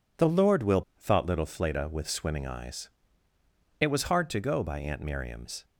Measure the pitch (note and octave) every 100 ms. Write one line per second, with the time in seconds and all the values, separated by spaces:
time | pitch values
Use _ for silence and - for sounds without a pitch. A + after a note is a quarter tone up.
0 | _ - E3 E3+ G3+ F#3+ G2+ F#2+ - _
1 | - G2 C#2+ E2 D2+ - E2 C#2+ D2+ D#2
2 | D2+ - E2 D2+ C2 B1 A#1+ - - _
3 | _ _ _ _ _ _ _ _ D3+ C#3
4 | - F3 E3+ G#2+ B2 D#3 E2+ D2 D2 C#2+
5 | D2+ C#2 B1 A#1 A#1+ - _